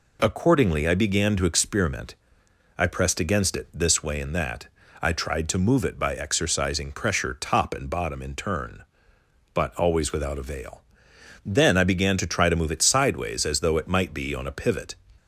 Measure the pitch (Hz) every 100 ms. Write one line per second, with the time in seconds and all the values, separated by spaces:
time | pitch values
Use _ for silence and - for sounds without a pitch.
0 | _ _ 113 - 170 160 107 78 80 92
1 | 107 101 104 101 92 - - 104 87 58
2 | - - _ _ _ _ _ - 90 -
3 | 87 - 85 104 95 - - 80 82 -
4 | 78 73 69 85 69 60 - _ - -
5 | 82 87 - 80 78 95 95 131 80 67
6 | 73 65 73 - 82 - 69 71 71 -
7 | 110 98 65 64 - 113 - - 69 87
8 | 85 69 67 69 107 85 60 - - _
9 | _ _ _ _ _ - 69 - 87 82
10 | 73 78 71 71 69 69 - - _ _
11 | _ - - - - 101 156 92 92 90
12 | 95 95 87 - 87 82 78 80 - 131
13 | 135 69 57 57 - 76 85 80 - 92
14 | 85 71 69 65 67 - 123 117 - -
15 | _ -